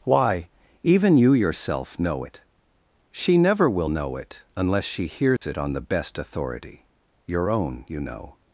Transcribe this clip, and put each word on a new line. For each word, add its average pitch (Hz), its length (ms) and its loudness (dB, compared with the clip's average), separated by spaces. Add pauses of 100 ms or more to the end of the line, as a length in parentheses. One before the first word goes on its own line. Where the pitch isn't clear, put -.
Why, 120 460 0 (340)
even 180 340 6
you 123 160 6
yourself 80 640 -2
know 80 240 -2
it! - 200 -14 (720)
She - 260 2
never 185 320 4
will 87 200 0
know 73 300 -4
it - 260 -14 (120)
unless 95 300 -2
she - 220 -6
hears 131 400 -2
it 73 100 -6
on 71 160 -4
the 69 80 -4
best 78 380 -6
authority 65 680 -10 (380)
your 87 260 -2
own, 71 360 -4
you 76 120 -10
know." 60 380 -10 (160)